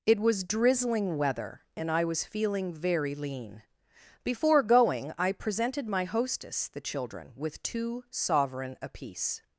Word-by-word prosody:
It 225 -1 +7
was 220 -3 +3
drizzling 225 -2 +2
weather, 145 -3 -2
and 160 0 -3
I 165 +1 +3
was 165 -1 0
feeling 200 -4 -2
very 155 -3 0
lean. 125 -8 -8 0.6
Before 295 +4 +4
going 235 - +5
I 185 +2 +2
presented 230 +6 -2
my 190 -3 0
hostess 230 +6 -2
the - - -9
children 130 -2 -6
with 150 +2 -6
two 235 +1 -4
sovereign 130 - 0
apiece. - - -4
185 Hz, 140 wpm, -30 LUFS, 145-230 Hz, 0.6 s, It